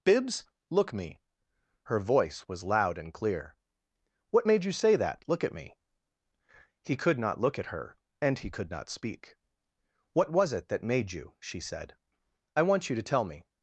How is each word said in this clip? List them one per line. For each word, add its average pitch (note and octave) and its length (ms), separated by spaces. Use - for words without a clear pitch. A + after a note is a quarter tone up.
"Bibbs, B3 420
look F#3+ 220
me!" F#2 280
Her A2+ 160
voice G2+ 480
was E2+ 160
loud F#2+ 340
and E2 160
clear. F#2 420
"What A3 160
made G#3+ 180
you F#3+ 80
say A3 240
that? F#2+ 320
Look E3+ 160
at C3+ 100
me!" D#2 220
He C#3+ 120
could C#3 240
not G#2+ 220
look B2 180
at F#2 60
her, - 320
and C#3 180
he G#2+ 100
could F#2 220
not D2+ 180
speak. - 460
"What D#3+ 180
was E3+ 220
it F2+ 160
that G2+ 140
made A2+ 280
you?" E2 300
she - 180
said. D#2+ 380
"I D#3 80
want F#3+ 260
you C3 60
to A2 80
tell B2+ 220
me." D2+ 180